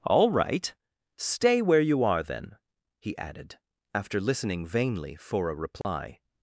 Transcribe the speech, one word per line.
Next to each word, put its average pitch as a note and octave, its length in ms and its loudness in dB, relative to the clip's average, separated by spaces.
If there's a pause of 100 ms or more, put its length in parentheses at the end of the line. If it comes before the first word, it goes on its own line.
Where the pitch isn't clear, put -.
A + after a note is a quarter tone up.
"All F#3 280 4
right; C#3+ 420 0 (440)
stay A#3+ 440 2
where E3+ 200 6
you D3 240 2
are F2 180 2
then!" C2 300 -8 (480)
he - 160 -8
added, - 420 -12 (340)
after G2+ 280 -2
listening G2 440 -2
vainly F2 520 -4
for F#2 320 -4
a D#2 60 -4
reply. D#2+ 680 -8 (220)